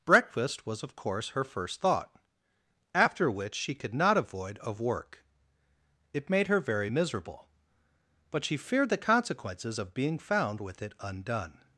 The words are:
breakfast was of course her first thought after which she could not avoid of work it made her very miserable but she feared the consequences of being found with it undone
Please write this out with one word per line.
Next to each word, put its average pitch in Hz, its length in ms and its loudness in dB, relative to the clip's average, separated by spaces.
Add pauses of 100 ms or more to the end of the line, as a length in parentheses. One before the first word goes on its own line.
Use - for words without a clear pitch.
breakfast - 600 4
was 110 180 -6
of - 120 -14
course 107 340 -4
her 135 140 -4
first - 360 -6
thought 156 360 0 (800)
after 175 360 4
which 98 260 -4
she - 200 -4
could 104 180 -8
not 185 240 4
avoid 98 420 -4
of 107 200 -6
work 113 440 -4 (880)
it 143 160 -4
made 190 180 2
her 202 120 4
very 104 300 0
miserable 120 640 -2 (800)
but 156 140 -2
she 151 120 -2
feared 262 320 2
the 202 80 2
consequences 113 800 0
of 98 160 -6
being 151 240 0
found 123 440 0
with 95 200 -10
it 104 180 -8
undone 95 640 -6 (160)